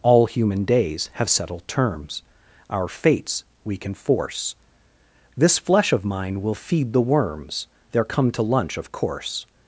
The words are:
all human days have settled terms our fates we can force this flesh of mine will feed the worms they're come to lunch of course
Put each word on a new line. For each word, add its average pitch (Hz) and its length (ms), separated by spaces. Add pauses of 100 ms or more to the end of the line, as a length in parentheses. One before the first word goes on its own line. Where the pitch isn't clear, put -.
all 120 220
human 101 400
days 92 480
have 98 160
settled 85 380
terms 87 560 (460)
our 92 180
fates - 560 (220)
we 104 120
can 98 160
force - 640 (800)
this 156 240
flesh 196 340
of 101 120
mine 95 360
will 107 140
feed 135 380
the 127 80
worms 98 640 (240)
they're 113 140
come 127 260
to 117 120
lunch 113 340
of 82 140
course - 560 (200)